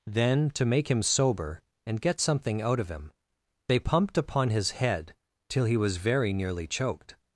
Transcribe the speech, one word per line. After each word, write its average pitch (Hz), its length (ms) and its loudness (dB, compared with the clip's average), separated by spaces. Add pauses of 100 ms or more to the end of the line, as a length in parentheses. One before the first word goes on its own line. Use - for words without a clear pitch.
Then, 123 460 2
to 131 140 0
make 123 240 2
him 117 140 2
sober 87 580 0 (240)
and 110 160 -4
get 175 180 -2
something 120 420 0
out 120 180 0
of 98 100 -4
him, 76 220 -10 (560)
they 127 120 2
pumped 170 380 2
upon 135 320 0
his 110 220 0
head 95 420 -2 (360)
till 131 160 0
he 113 120 2
was 104 200 2
very 110 360 0
nearly 92 340 -2
choked. - 480 -6 (200)